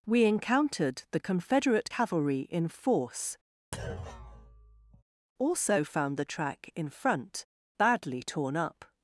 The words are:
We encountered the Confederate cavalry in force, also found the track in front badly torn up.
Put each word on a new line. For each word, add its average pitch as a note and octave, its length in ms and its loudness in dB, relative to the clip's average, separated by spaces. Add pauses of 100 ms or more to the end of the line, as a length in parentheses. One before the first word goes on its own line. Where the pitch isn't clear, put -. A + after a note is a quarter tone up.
We A3+ 200 6
encountered G#3+ 840 2
the D#3+ 80 0
Confederate A3 720 0
cavalry D3 540 0
in E3 280 -2
force, - 680 -2 (2000)
also A#3+ 440 0
found C#3+ 340 -2
the C#3+ 80 -2
track - 500 -6
in D#3 140 -6
front C#3 560 -2 (320)
badly F#3+ 460 2
torn C#3+ 320 -4
up. - 300 -4 (180)